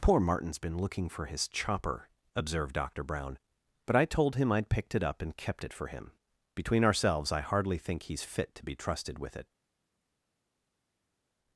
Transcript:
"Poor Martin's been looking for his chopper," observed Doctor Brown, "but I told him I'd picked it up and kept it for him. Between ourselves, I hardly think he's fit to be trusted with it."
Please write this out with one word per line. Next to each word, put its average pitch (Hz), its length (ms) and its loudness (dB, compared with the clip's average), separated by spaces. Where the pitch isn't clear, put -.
"Poor 185 180 8
Martin's 85 380 2
been 85 220 -4
looking 92 300 -2
for 78 180 -6
his - 200 -4
chopper," - 600 -4
observed 78 380 -2
Doctor 71 300 -2
Brown, 69 340 -6
"but - 100 0
I 139 100 6
told 143 300 2
him 127 160 4
I'd 107 180 2
picked - 260 0
it 98 80 2
up 73 180 -2
and 80 160 -6
kept - 260 -6
it - 100 -10
for - 140 -6
him. - 260 -12
Between 113 280 2
ourselves, 90 480 2
I 76 100 -2
hardly 95 360 0
think - 260 -6
he's - 200 -6
fit - 320 -4
to - 100 -16
be 71 100 -6
trusted - 440 -6
with 65 180 -8
it." - 100 -12